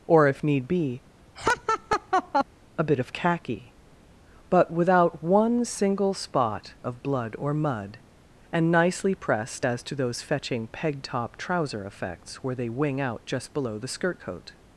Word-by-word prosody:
Or, 160 -3 +9
if 140 0 0
need 140 -4 +2
be, 145 -8 -1 1.7
a 165 - +3
bit 150 -4 +2
of 120 -2 -4
khaki, 175 -1 -2 0.7
but 175 -3 +6
without 175 -1 +4
one 220 +7 +5
single 200 -3 +1
spot - - -2
of 125 0 -7
blood 130 -5 -2
or 145 +1 -2
mud, 130 -10 -3 0.5
and 165 0 +3
nicely 180 +3 +4
pressed 130 -5 -2
as 120 -2 0
to 150 - -7
those 125 -4 -2
fetching 130 -6 -3
peg 145 0 -4
top 120 -3 -5
trouser 145 - -2
effects 100 - -10
where 130 -1 -4
they 125 -3 -4
wing 140 +2 -1
out 130 -6 -4
just 130 -4 -5
below 125 -8 -3
the 130 - -9
skirt 180 +5 -3
coat. 85 -4 -12
145 Hz, 150 wpm, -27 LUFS, 125-170 Hz, 1.7 s, Or